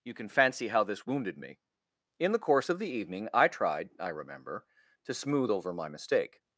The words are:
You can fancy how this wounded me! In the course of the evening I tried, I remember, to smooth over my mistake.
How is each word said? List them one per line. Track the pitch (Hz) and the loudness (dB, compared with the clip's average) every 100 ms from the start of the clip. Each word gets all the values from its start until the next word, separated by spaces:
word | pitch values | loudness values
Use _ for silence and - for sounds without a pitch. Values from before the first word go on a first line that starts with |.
You | 123 | -12
can | 117 107 | -10 0
fancy | - 131 127 113 | 4 4 4 0
how | 110 | 4
this | 104 101 | 4 2
wounded | - 139 104 71 | -2 -2 -4 -8
me! | 65 71 _ _ _ _ _ _ | -14 -18 _ _ _ _ _ _
In | 175 | 0
the | 220 | 0
course | - 139 131 | 4 4 4
of | 180 | -2
the | 208 | -2
evening | 123 87 92 110 | -6 -6 -8 0
I | 113 147 | 4 4
tried, | - 92 76 82 - | 4 -2 -2 -6 -8
I | 90 | -8
remember, | 76 69 69 65 92 _ _ _ _ | -8 -10 -14 -10 -12 _ _ _ _
to | - | -10
smooth | 127 139 143 123 | -6 -2 0 0
over | 98 90 | 0 -2
my | 87 78 | -6 -8
mistake. | 73 - 123 78 _ _ | -10 0 0 0 _ _